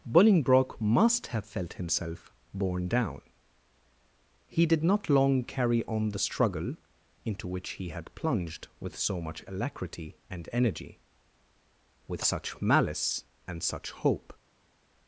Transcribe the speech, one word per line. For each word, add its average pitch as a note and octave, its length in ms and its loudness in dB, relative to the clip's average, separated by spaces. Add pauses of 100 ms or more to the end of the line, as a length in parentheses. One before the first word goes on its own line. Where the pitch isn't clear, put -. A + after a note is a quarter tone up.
Bolingbroke C3+ 760 6
must C#3 460 4
have A2 180 -2
felt F2+ 280 -6
himself E2+ 600 -4 (200)
borne F2+ 340 0
down. F2 340 -2 (1300)
He E3 180 2
did D#3 180 2
not F#3+ 260 2
long C3+ 340 4
carry A#2+ 420 0
on G#2+ 240 0
the G2+ 100 -4
struggle G#2 560 0 (480)
into G2+ 240 -4
which F2+ 240 -6
he F#2 180 -6
had E2 260 -10
plunged F#2+ 520 -4 (120)
with F#2 160 -8
so F2+ 260 -4
much D#2+ 260 -8
alacrity F#2+ 680 -8 (120)
and F2 220 -8
energy, A2+ 480 -2 (1080)
with F2+ 160 -4
such - 380 -4
malice A2 640 0 (220)
and E2+ 140 -8
such - 300 -6
hope. - 420 -2 (760)